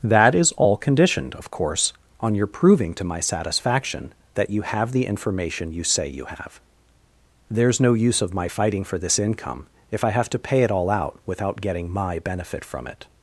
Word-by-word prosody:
That 110 Hz, -1 st, +7 dB
is 170 Hz, -, +6 dB
all 100 Hz, 0 st, +4 dB
conditioned, 140 Hz, -, +2 dB
of -, -, -16 dB
course, -, -, 0 dB, 0.3 s
on 115 Hz, -1 st, 0 dB
your 105 Hz, 0 st, 0 dB
proving 115 Hz, -, +4 dB
to 100 Hz, -, -7 dB
my 85 Hz, -2 st, -5 dB
satisfaction -, -, -1 dB, 0.2 s
that -, -, -1 dB
you 105 Hz, +1 st, -3 dB
have 115 Hz, +3 st, -2 dB
the 130 Hz, 0 st, +1 dB
information 90 Hz, -6 st, -4 dB
you 85 Hz, +1 st, -7 dB
say 80 Hz, -, +2 dB
you 65 Hz, -2 st, -11 dB
have. -, -, -14 dB, 0.9 s
There's 120 Hz, +2 st, +3 dB
no 125 Hz, -2 st, +5 dB
use 115 Hz, +1 st, +2 dB
of 95 Hz, -3 st, -4 dB
my 90 Hz, -2 st, -3 dB
fighting 100 Hz, +2 st, -1 dB
for 95 Hz, -, -5 dB
this 90 Hz, 0 st, +2 dB
income 105 Hz, -, -4 dB, 0.2 s
if -, -, -2 dB
I -, -, +2 dB
have -, -, 0 dB
to -, -, -3 dB
pay 130 Hz, -2 st, +1 dB
it 115 Hz, -, +2 dB
all 90 Hz, -2 st, 0 dB
out 105 Hz, -1 st, -2 dB
without 100 Hz, +2 st, -5 dB
getting 90 Hz, -4 st, -5 dB
my 90 Hz, -3 st, -4 dB
benefit 90 Hz, 0 st, -7 dB
from -, -, -10 dB
it." -, -, -15 dB
100 Hz, 200 wpm, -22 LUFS, 90-115 Hz, 0.9 s, That